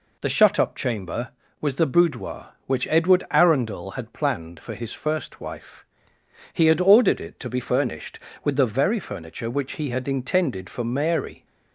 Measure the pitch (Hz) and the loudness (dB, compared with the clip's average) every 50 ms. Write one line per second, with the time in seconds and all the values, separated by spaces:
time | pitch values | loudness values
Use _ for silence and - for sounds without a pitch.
0 | _ _ _ _ - 135 - - 214 202 - - 131 - _ - - 127 117 104 | _ _ _ _ -6 -4 4 4 4 4 4 2 0 0 _ -4 -4 -2 -2 -2
1 | 92 87 82 107 123 - _ _ _ _ _ _ - 147 131 - 165 139 127 175 | -4 -4 -4 -4 -6 -6 _ _ _ _ _ _ -4 -4 0 0 -2 2 4 4
2 | 175 160 127 113 95 85 80 - - - _ _ _ - 135 120 - - 156 165 | 4 4 0 -6 -8 -8 -8 -8 -12 -18 _ _ _ -2 -2 -2 0 2 0 2
3 | 160 180 185 175 - - - 151 175 175 156 135 120 110 104 87 87 95 - - | 4 4 2 2 2 0 2 4 4 4 4 2 0 -2 -4 -6 -8 -6 -6 -8
4 | 117 - _ - 151 143 123 87 82 82 87 - - - 107 - 117 107 - - | -10 -10 _ -2 -2 -2 -2 -2 -8 -12 -14 -14 -10 -10 -8 -8 -8 -8 -8 -6
5 | - 151 156 156 - - - _ 85 78 82 73 - - - - _ _ _ _ | -4 -2 -2 -2 -6 -10 -14 _ -8 -8 -8 -10 -12 -18 -20 -20 _ _ _ _
6 | _ _ _ _ _ _ _ - - - _ - 160 156 160 156 180 190 202 240 | _ _ _ _ _ _ _ -20 -20 -10 _ 2 4 4 4 4 6 8 8 8
7 | 233 196 123 - 85 85 - _ - 120 117 127 - - 123 135 143 113 80 78 | 8 4 0 0 -4 -10 -10 _ -8 -4 -4 -4 0 0 0 2 2 0 -4 -6
8 | - - - - - - - - _ 147 139 135 131 110 104 127 143 185 233 214 | -10 -14 -14 -16 -18 -20 -20 -4 _ 0 2 2 2 2 2 0 2 2 0 -2
9 | - - 107 87 80 82 - - 117 117 123 143 135 - - - 151 131 123 127 | -4 -6 -8 -8 -8 -10 -10 -6 -6 -2 -2 -2 -4 -4 -6 -6 -4 -2 -2 -2
10 | 127 143 135 135 127 - - 185 180 143 104 95 92 - - - 117 117 123 139 | -2 -2 -2 -2 -2 0 0 2 2 2 -2 -6 -10 -8 -6 -4 -4 -2 -2 0
11 | 151 165 170 151 90 73 78 - _ _ _ _ _ _ | 0 0 0 0 -2 -6 -10 -16 _ _ _ _ _ _